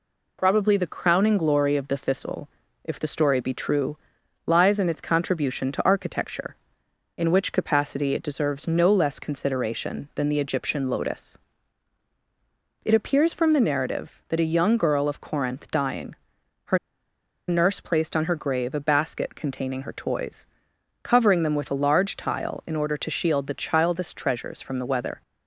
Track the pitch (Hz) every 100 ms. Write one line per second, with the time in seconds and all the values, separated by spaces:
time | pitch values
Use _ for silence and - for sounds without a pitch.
0 | _ _ _ _ 185 208 202 202 170 -
1 | 180 180 214 208 156 147 143 143 139 139
2 | - 135 - - 151 _ _ _ - -
3 | 156 - 147 131 127 123 - 147 139 151
4 | _ _ _ _ - 165 185 208 180 160
5 | - 165 170 170 139 - 131 127 - 196
6 | - - - - - - _ _ _ _
7 | _ - 170 180 - - - 147 147 139
8 | 143 135 - - 147 143 - 165 175 208
9 | 147 - - 143 139 131 113 117 - -
10 | 143 - 147 147 143 131 - 147 131 120
11 | - - - - _ _ _ _ _ _
12 | _ _ _ _ _ _ _ _ - 214
13 | - 277 330 - 320 311 190 139 127 -
14 | 156 _ _ 165 160 165 185 233 156 143
15 | 147 - - 147 127 131 - 147 139 87
16 | 73 - _ _ _ _ - 185 _ _
17 | _ _ _ _ - 170 175 - - 160
18 | 160 160 156 165 143 127 127 147 143 147
19 | 156 - - - 143 - 131 131 131 -
20 | - 127 - - - _ _ _ _ _
21 | - 247 226 180 160 147 143 139 143 156
22 | 196 - - 123 50 - - 156 151 151
23 | - - 165 143 139 143 - 160 170 170
24 | 180 - 147 123 - - - 131 127 127
25 | - - _ _